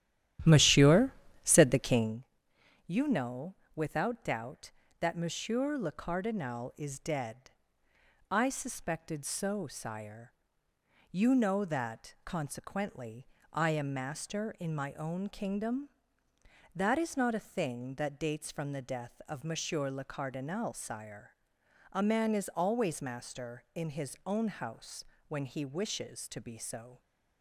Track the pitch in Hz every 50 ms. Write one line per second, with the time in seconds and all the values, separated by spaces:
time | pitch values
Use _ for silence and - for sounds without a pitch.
0 | _ _ _ _ _ _ _ - - 160 156 143 - - - 147 139 143 160 196
1 | 262 269 - - - - - - - - - - 151 123 139 127 - - 131 117
2 | 113 110 110 120 131 _ _ _ _ _ _ _ _ _ _ _ _ - 170 226
3 | 294 302 233 151 123 120 123 127 143 180 196 _ _ _ _ 160 156 143 - 156
4 | 175 233 247 - _ - 127 113 113 127 156 _ - - _ - _ _ _ _
5 | - 170 - 170 170 165 - - - - 220 247 269 285 302 277 202 151 - -
6 | - - 170 185 185 226 226 202 143 123 117 120 120 131 - - 151 143 135 -
7 | _ - 156 139 123 113 113 127 _ - _ _ _ _ _ _ _ _ _ _
8 | _ _ _ _ _ _ 190 208 247 277 - - - 247 - - - - 165 -
9 | _ - 165 147 143 - - - 202 196 202 208 175 127 - - - 120 110 107
10 | 107 104 107 113 117 - _ _ _ _ _ _ _ _ _ _ _ _ _ _
11 | _ _ - 175 214 247 269 254 226 190 190 202 208 170 156 131 120 113 113 -
12 | - - - _ _ - - 165 147 139 - - - - - 196 208 - - -
13 | 127 113 110 120 - - - _ _ _ - 151 160 160 156 151 143 139 139 135
14 | 131 135 156 - - - - 208 214 220 - _ 175 160 156 156 160 160 - -
15 | 156 160 170 180 196 202 - - 208 190 196 202 214 226 247 269 285 285 _ _
16 | _ _ _ _ _ _ _ _ _ - _ - - - _ 170 190 208 254 320
17 | 339 - - 277 247 240 220 208 - - - - 165 131 120 120 123 131 135 127
18 | 151 143 143 - 160 156 151 156 - - - - 143 143 139 139 127 123 131 120
19 | 120 - _ _ - - 156 127 135 160 165 156 - - 175 151 139 135 135 135
20 | - - - - 139 135 127 131 131 147 180 226 233 151 117 - - - 123 107
21 | 107 107 104 101 110 - _ _ _ _ _ _ _ _ _ _ - - - 190
22 | 202 208 220 220 226 220 214 208 185 - - 165 175 196 233 240 233 175 147 -
23 | 143 131 120 120 - - - - 123 120 120 123 _ _ _ 170 165 160 135 160
24 | 143 131 - - _ 185 202 220 226 208 - - - 117 113 123 - - - -
25 | - - _ _ _ _ 156 143 139 127 - 160 147 135 135 170 214 - - -
26 | - - 123 - - - - 131 110 123 117 110 - - - 117 113 123 127 -
27 | _ _ _ _ _ _ _ _